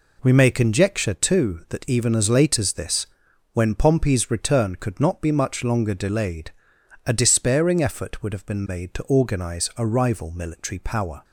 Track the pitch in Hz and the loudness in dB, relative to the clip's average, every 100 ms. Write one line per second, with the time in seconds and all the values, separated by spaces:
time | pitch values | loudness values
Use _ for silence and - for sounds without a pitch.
0 | _ _ 127 131 131 - 117 110 190 - | _ _ 4 6 6 4 2 4 2 2
1 | - 92 - 185 117 82 - - - 123 | -4 -2 0 2 0 -4 -10 -10 -2 0
2 | 117 113 104 123 151 - 101 - 78 - | 2 0 2 4 4 2 -2 -6 -6 -6
3 | - _ _ _ _ - 113 104 151 160 | -6 _ _ _ _ 0 0 4 4 4
4 | 147 127 - 117 - 143 101 87 110 92 | 2 2 0 -4 0 2 0 -4 -8 0
5 | 151 - 156 151 131 - 120 120 107 95 | -2 0 0 0 -2 -4 -2 0 0 -2
6 | 98 107 101 82 - - _ _ _ - | -4 -2 -4 -6 -14 -20 _ _ _ -10
7 | - 113 117 - 123 135 170 180 135 - | -4 0 2 2 2 2 2 0 0 -4
8 | 95 - 107 101 - 101 98 90 90 - | -10 -8 -8 -8 -6 -6 -6 -8 -8 -10
9 | - 135 120 95 87 85 - - 113 120 | 0 0 2 -2 -4 -6 -8 -4 -2 0
10 | 127 110 82 85 82 80 - 92 - 113 | 0 -2 -6 -8 -10 -10 -10 -8 -4 -4
11 | 92 69 _ | -4 -8 _